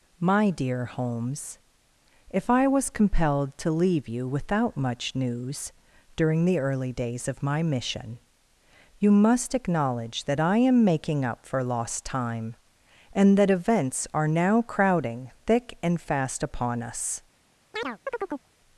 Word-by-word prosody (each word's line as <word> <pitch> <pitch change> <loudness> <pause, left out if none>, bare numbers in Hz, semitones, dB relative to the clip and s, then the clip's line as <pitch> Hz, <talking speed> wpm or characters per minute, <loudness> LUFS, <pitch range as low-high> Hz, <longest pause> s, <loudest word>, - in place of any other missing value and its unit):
MY 200 +4 +4
DEAR 130 -7 -3
HOLMES, 120 +3 -6 0.7
If 190 +5 -3
I 255 +2 +6
was 270 -1 +2
compelled 145 - +1
to 170 - -2
leave 165 -4 +1
you 120 +3 -6
without 205 - -1
much 125 -3 -3
news 125 +2 -5 0.4
during 160 +1 +2
the 180 -1 +3
early 135 -3 -2
days 120 0 -6
of 135 0 -6
my 145 +2 0
mission 125 -6 -3 0.8
you 205 +1 +5
must 225 +6 +5
acknowledge 140 - -2
that 140 +1 -1
I 170 +7 +3
am 250 -1 +6
making 155 -6 +1
up 115 -3 -6
for 130 0 -2
lost 120 -2 -3
time, 115 -3 -5 0.6
and 200 0 +7
that 200 -1 +6
events 190 - +1
are 155 0 0
now 180 +8 +4
crowding 160 - 0
thick 235 +1 +1
and 170 -1 0
fast 135 -2 -2
upon 120 -5 -4
us. 120 0 -4
150 Hz, 135 wpm, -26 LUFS, 125-195 Hz, 0.8 s, and